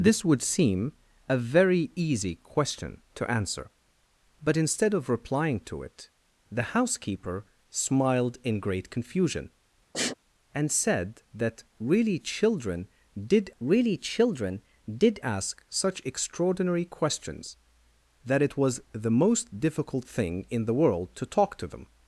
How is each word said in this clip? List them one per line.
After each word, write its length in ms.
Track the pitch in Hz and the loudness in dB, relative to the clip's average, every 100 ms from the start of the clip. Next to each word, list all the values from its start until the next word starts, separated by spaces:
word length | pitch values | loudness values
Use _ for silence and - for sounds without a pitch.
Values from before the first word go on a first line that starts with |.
This 240 | 185 220 | 6 4
would 160 | 175 131 | 4 2
seem 520 | - - 135 92 123 _ _ _ - | 2 2 2 2 -4 _ _ _ -2
a 80 | 135 | -2
very 540 | 120 156 190 180 160 | 4 4 6 4 0
easy 380 | - 160 120 95 | -4 -2 0 -2
question 680 | 82 - - 143 - 73 50 _ | -6 -4 -2 -2 -4 -10 -12 _
to 160 | - - | -8 -2
answer, 400 | 117 98 - 64 _ _ _ _ _ _ _ | -2 -2 -6 -12 _ _ _ _ _ _ _
but 140 | 151 156 | 0 2
instead 380 | 156 - 214 | 0 2 2
of 140 | 202 131 | 2 0
replying 500 | 117 - 135 160 113 | -2 0 -2 0 -2
to 180 | - 76 | -6 -10
it, 260 | 64 - - _ _ _ _ | -10 -16 -20 _ _ _ _
the 220 | 110 117 | -6 -2
housekeeper 720 | 233 254 - - 98 95 92 - _ _ | 0 0 -2 -4 -6 -6 -8 -10 _ _
smiled 720 | - - 135 131 127 123 120 | -6 0 2 4 2 0 -2
in 220 | 123 107 | -2 -2
great 240 | 101 92 - | -2 -4 -4
confusion, 600 | 123 - 180 175 80 69 _ _ _ _ - - - _ _ _ | -8 -4 0 0 -2 -10 _ _ _ _ -6 -4 -6 _ _ _
and 180 | 143 151 | -2 0
said 480 | - - 143 92 - _ | 0 2 0 -2 -8 _
that 300 | 107 113 - - _ | -4 -4 -4 -20 _
really 400 | 117 208 220 175 | 2 2 2 -2
children 680 | - - 214 202 110 85 101 _ _ - 104 | -4 0 0 2 -2 -6 -8 _ _ -12 2
did 240 | 113 95 - | 2 2 -8
really 380 | 123 220 240 185 | 2 2 2 -2
children 640 | - - 240 147 95 95 _ _ - 110 | -4 2 2 2 -4 -4 _ _ -10 4
did 220 | 220 208 | 4 4
ask 420 | 131 98 - - _ | -4 -4 -4 -10 _
such 320 | - 190 185 | -2 -2 -2
extraordinary 840 | 135 - - - 175 185 180 175 | -8 -6 -8 0 0 2 0 0
questions 720 | 175 - 151 - - - - - _ _ _ _ _ _ | -4 -2 -2 -2 -8 -12 -14 -18 _ _ _ _ _ _
that 160 | 117 135 | -2 2
it 160 | 143 - | 2 2
was 240 | 135 123 - | 0 0 -10
the 200 | 110 110 | -6 2
most 500 | 117 190 233 - 101 | 4 4 2 -2 -4
difficult 440 | 156 151 - 131 | -2 -2 -4 -6
thing 420 | - - 90 90 - | -4 -4 -2 -4 -4
in 160 | 120 | -4
the 140 | 113 120 | 0 2
world 360 | 156 87 90 | 2 2 -4
to 120 | - 131 | -8 -2
talk 320 | - 196 - | 0 0 -2
to 80 | 87 | -12
them. 220 | - - _ | -12 -18 _